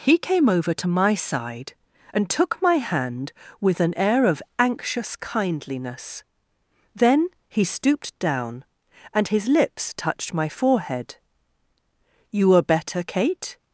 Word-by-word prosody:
He 305 +5 +7
came 345 -6 +3
over 170 -3 +1
to 165 +3 -4
my 185 +4 +3
side 130 - -5 0.4
and 205 -3 0
took 345 - 0
my 350 -2 +5
hand 135 - -3 0.3
with 190 -3 +2
an 170 0 +2
air 220 +7 +3
of 165 -10 +2 0.2
anxious 245 -1 0
kindliness. 135 - -5 0.7
Then 270 +8 +5 0.2
he 205 -3 +1
stooped 280 - -1
down, 130 -7 -3 0.5
and 210 -1 +1
his 215 0 0
lips 295 +4 +1
touched - - -4
my 155 -2 -1
forehead. 155 - -1 1.1
"You 195 -2 +5
are 175 - +7
better, 165 +2 0
Kate?" 345 - -3
190 Hz, 130 wpm, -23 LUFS, 155-245 Hz, 1.1 s, He